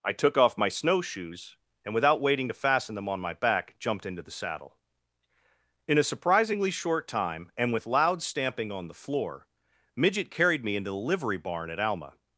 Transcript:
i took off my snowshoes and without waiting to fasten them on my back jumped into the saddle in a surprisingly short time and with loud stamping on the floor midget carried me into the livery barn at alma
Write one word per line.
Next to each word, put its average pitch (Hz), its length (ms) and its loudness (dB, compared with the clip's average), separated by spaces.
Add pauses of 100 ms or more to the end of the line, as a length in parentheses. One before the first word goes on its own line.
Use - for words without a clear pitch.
i 101 100 -2
took 147 240 2
off 123 200 6
my 104 120 2
snowshoes 98 880 -4 (280)
and 107 80 -4
without 123 280 4
waiting 135 280 2
to - 60 -4
fasten 131 420 0
them 101 140 -6
on 95 100 -2
my 87 140 -4
back 104 460 0
jumped 110 260 -4
into 90 160 -6
the 80 100 -18
saddle 78 460 -10 (1080)
in 151 100 4
a 147 60 6
surprisingly 202 680 2
short 160 360 -2
time 87 500 -2
and 120 160 2
with 110 140 -2
loud 156 340 2
stamping 123 500 -4
on 92 160 -8
the 78 60 -14
floor 98 540 -6 (480)
midget 185 360 2
carried 165 320 2
me 104 120 -2
into 98 160 -4
the 98 40 -4
livery 120 420 -2
barn 82 320 -6
at 82 100 -6
alma 95 340 -4 (240)